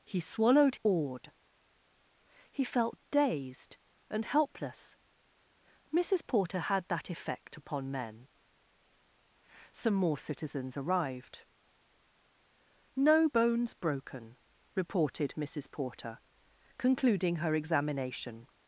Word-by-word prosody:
He 185 - -3
swallowed 250 - +5
awed. 155 -11 0 1.2
He 275 - -1
felt 235 -2 0
dazed 150 - 0 0.3
and 215 +1 -2
helpless. 295 +4 -1 1.0
Missus 350 +2 +3
Porter 190 -6 0
had 190 +1 0
that 170 0 -3
effect 175 - -7
upon 140 -2 -6
men. 125 -2 -7 1.4
Some 225 -3 +1
more 175 -7 +2
citizens 140 -3 -3
arrived. 140 -4 -2 1.5
"No 310 +4 +6
bones 235 -3 +3
broken," 135 -6 -5 0.4
reported 165 -7 0
Missus 150 -1 -2
Porter, 120 -4 -7 0.6
concluding 235 -9 +3
her 155 -1 0
examination. 140 -7 -2
170 Hz, 90 wpm, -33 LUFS, -, 1.5 s, No